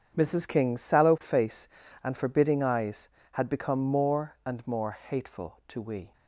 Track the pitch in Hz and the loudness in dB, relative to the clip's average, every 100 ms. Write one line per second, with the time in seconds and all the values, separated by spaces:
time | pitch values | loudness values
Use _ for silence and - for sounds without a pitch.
0 | _ - 156 175 - 156 127 120 - 151 | _ 0 0 0 0 2 2 0 2 6
1 | 160 160 - 139 110 - - - - - | 6 4 2 0 0 -4 -8 -14 -20 -10
2 | 131 135 131 147 147 143 135 120 107 107 | -8 -4 0 2 4 2 2 0 -2 -6
3 | - _ _ - 127 139 - 135 135 143 | -12 _ _ -4 -2 -2 -2 -2 0 0
4 | 143 147 151 _ 131 120 123 117 107 - | 0 0 -4 _ -10 -8 -6 -4 -4 -8
5 | - 135 - - 82 _ - 120 107 104 | -8 -8 -8 -12 -12 _ -12 -12 -8 -10
6 | 82 _ | -12 _